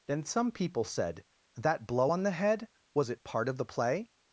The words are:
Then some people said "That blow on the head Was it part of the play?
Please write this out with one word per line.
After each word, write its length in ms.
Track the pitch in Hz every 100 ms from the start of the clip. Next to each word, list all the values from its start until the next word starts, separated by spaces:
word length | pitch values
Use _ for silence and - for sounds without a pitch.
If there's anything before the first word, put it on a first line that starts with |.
| -
Then 160 | 147
some 280 | 151 233 240
people 320 | - 175 123
said 400 | 110 - 87 - - _ _
"That 300 | - 113 -
blow 260 | 110 123 131
on 140 | 175
the 80 | 196
head 380 | 170 202 214 226 _ _
Was 160 | 147 120
it 160 | 120
part 240 | - 117 117
of 80 | 131
the 80 |
play? 460 | - - 120 165 240 _ _